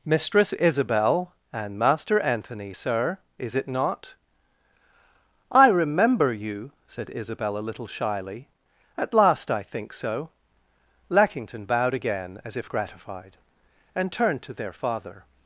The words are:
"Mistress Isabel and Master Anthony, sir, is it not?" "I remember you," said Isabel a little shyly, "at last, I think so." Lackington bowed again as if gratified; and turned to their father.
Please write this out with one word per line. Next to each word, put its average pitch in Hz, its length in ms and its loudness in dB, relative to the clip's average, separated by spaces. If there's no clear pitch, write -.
"Mistress 156 480 2
Isabel 131 800 2
and 104 260 -6
Master 151 420 2
Anthony, 107 540 -4
sir, 123 480 -2
is 117 160 -6
it 131 120 -2
not?" 135 480 -4
"I 262 180 8
remember 170 640 4
you," 107 400 -6
said - 240 -10
Isabel 107 480 -4
a - 20 -2
little 110 280 -6
shyly, 104 600 -6
"at - 160 -4
last, 196 360 4
I 110 140 -2
think 110 300 -8
so." 127 360 -4
Lackington 127 560 0
bowed 123 280 2
again 98 520 -4
as 113 120 -8
if 117 120 -8
gratified; 95 720 -8
and 185 160 -2
turned 185 320 0
to 127 100 -14
their 107 200 -6
father. 104 540 -6